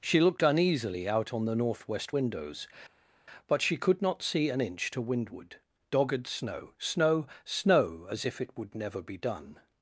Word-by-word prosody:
She 170 - +5
looked 170 0 +5
uneasily 145 - +3
out 110 +1 0
on 115 -2 -2
the 115 0 -1
northwest 120 +4 -2
windows, 120 - -3 0.8
but 145 - +3
she 170 - +3
could 185 +1 +3
not 185 -3 0
see 155 -3 +1
an 130 - -2
inch 90 -8 -2
to 125 - -3
windward: 120 -3 -5 0.3
dogged 135 -2 +1
snow - - -6
snow 160 -2 +2 0.2
snow 80 +1 +3
as - - -4
if - - -4
it - - -6
would 110 -3 -10
never 105 -3 -6
be 95 +3 -11
done. - - -6
125 Hz, 170 wpm, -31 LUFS, 110-155 Hz, 0.8 s, She